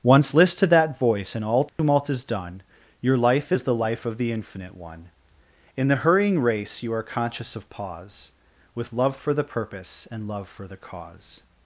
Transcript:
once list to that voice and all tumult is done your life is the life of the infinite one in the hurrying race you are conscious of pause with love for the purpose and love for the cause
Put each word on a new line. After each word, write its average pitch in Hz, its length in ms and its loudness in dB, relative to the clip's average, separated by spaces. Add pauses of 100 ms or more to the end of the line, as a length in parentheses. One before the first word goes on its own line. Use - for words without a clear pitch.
once 135 300 8
list 175 240 6
to - 80 4
that 160 320 4
voice 107 380 0
and 107 100 -2
all 120 180 2
tumult 147 460 0
is 131 140 -4
done 92 400 -8 (380)
your 127 160 2
life 123 340 2
is 185 120 0
the 127 120 0
life 113 280 -2
of 113 140 -6
the 117 140 -2
infinite 95 440 -10
one 85 340 -16 (680)
in 131 120 2
the 139 80 4
hurrying 190 420 4
race 110 420 -2
you 117 100 -6
are 113 120 -4
conscious - 520 -6
of 104 140 -12
pause 95 640 -12 (420)
with 117 200 -8
love 131 220 0
for - 200 -4
the 143 80 -2
purpose - 680 -8
and 110 180 -8
love 101 220 -8
for 98 180 -16
the 95 80 -14
cause 87 680 -16 (220)